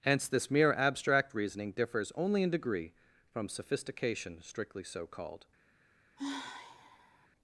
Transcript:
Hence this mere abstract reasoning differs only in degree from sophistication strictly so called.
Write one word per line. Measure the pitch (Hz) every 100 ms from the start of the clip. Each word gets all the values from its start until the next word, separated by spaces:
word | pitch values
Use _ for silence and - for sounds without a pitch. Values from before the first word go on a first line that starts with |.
Hence | 135 139 -
this | 123 -
mere | 139 151
abstract | 131 139 131 - 139 -
reasoning | 113 104 98 104
differs | 95 117 113 101 -
only | 185 202
in | 185
degree | 165 135 92 82 _ _ _ _
from | 117 101
sophistication | - - 139 - - 123 104 92 85
strictly | - - 107 98
so | 90 90 85
called. | - 80 85 - _ _ _ _ _ _ - 277 277 - - - - - - _ _ _ _